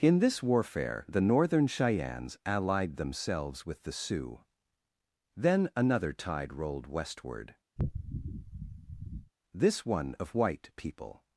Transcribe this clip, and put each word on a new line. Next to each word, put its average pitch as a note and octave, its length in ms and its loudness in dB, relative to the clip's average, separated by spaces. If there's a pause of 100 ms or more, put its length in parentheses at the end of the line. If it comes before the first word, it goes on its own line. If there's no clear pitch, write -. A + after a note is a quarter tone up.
In E3+ 160 8
this B3 240 4
warfare D#2+ 680 0
the G2 140 2
Northern C#3+ 460 6
Cheyennes C2+ 760 0
allied F#2+ 540 0
themselves D2 680 -4
with D#2+ 160 -8
the E2 80 -6
Sioux. C2 480 -4 (1000)
Then F3+ 400 4
another A#2+ 340 2
tide C#2+ 420 -6
rolled C#2 340 -4
westward, C2 680 -8 (2000)
this E3 320 2
one D#2 360 0
of F2 120 -6
white G#2+ 440 -2
people. - 480 -10 (120)